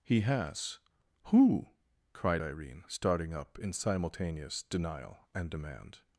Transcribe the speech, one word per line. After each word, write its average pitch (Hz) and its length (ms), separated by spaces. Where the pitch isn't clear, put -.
"He 117 180
has! 107 580
Who?" 226 420
cried 85 300
Irene, 78 480
starting 85 460
up 73 260
in 98 160
simultaneous 85 880
denial 80 720
and 87 160
demand. 76 520